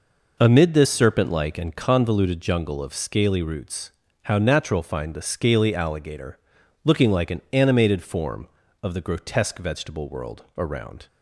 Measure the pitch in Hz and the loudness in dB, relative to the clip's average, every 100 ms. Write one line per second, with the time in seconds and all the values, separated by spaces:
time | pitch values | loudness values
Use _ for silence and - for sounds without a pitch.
0 | _ _ _ _ 117 123 175 151 139 - | _ _ _ _ 6 8 6 6 4 4
1 | 113 - 98 80 76 82 85 - - 127 | 2 4 -2 -2 -4 -6 -8 -6 0 2
2 | 113 104 92 85 - 87 78 71 69 - | 2 2 0 -2 -2 -2 -2 -6 -8 -8
3 | - 107 104 92 80 78 - - - _ | -4 0 2 0 -2 -6 -10 -14 -14 _
4 | _ _ - 104 110 147 - 95 - 82 | _ _ -2 0 2 2 0 -4 -2 -6
5 | 78 76 - - 120 113 110 87 82 78 | -6 -8 -10 -2 2 2 2 0 -4 -6
6 | 76 76 65 - _ _ _ _ 151 160 | -10 -12 -14 -18 _ _ _ _ 0 4
7 | 120 92 85 87 _ 135 135 123 107 95 | 4 2 -2 -6 _ 2 4 4 4 2
8 | - 92 73 53 - _ _ _ 98 87 | -2 -6 -6 -8 -14 _ _ _ -8 -6
9 | 87 85 - 123 107 - 85 76 - 78 | -6 -8 -4 -2 -2 -6 -8 -8 -10 -10
10 | 71 65 60 55 _ - 82 69 50 62 | -8 -10 -10 -14 _ -8 -6 -6 -10 -16
11 | - _ | -20 _